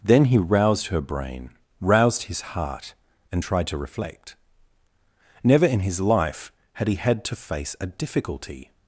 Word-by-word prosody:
Then 120 +8 +7
he 125 -2 +5
roused 105 +2 +3
her 80 -4 -2
brain, 65 -3 -8 0.3
roused 115 +5 +4
his - - -6
heart, - - -8 0.4
and 90 - -2
tried 90 -4 -1
to - - -4
reflect. 70 -1 -10 1.1
Never 145 +8 +7
in 115 - 0
his 95 -1 -2
life 110 +4 0 0.2
had 110 - -4
he 105 - +2
had 120 +2 -1
to - - -3
face 75 0 -7
a 95 - -5
difficulty. 70 -6 -7
100 Hz, 155 wpm, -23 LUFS, 80-115 Hz, 1.1 s, Then